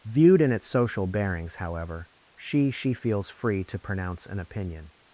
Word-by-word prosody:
Viewed 160 +11 +8
in 145 -4 +5
its 110 -5 -1
social 120 -6 +2
bearings, 90 -4 -3
however, 85 -1 -8 0.3
she 140 -1 +1
she 130 +1 -1
feels 110 -4 -2
free 100 -5 -2
to 95 +2 -6
pronounce 90 -3 -6
an 100 +1 -7
opinion. 85 -4 -10
100 Hz, 165 wpm, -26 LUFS, 90-120 Hz, 0.3 s, Viewed